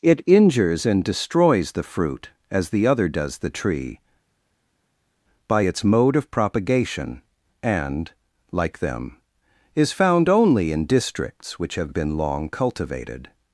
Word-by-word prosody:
It 165 0 +4
injures 140 - +5
and 100 -4 +2
destroys 165 - +2
the - - -4
fruit, - - -6 0.2
as 95 -3 -2
the 110 +1 +1
other 135 -9 +3
does 75 -3 -5
the - - -6
tree, 65 -2 -5 1.5
by 110 -2 +2
its 95 +1 -1
mode 120 +7 +4
of 145 -1 -2
propagation; 115 - -2 0.4
and 70 +3 -3 0.4
like - - -3
them - - -7 0.6
is 150 -1 +2
found 175 -3 +3
only 190 - +4
in 80 0 -3
districts 130 -2 -2
which - - -6
have - - -6
been 75 -1 -3
long 75 0 -3
cultivated. 120 - -6
105 Hz, 135 wpm, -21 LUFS, -, 1.5 s, injures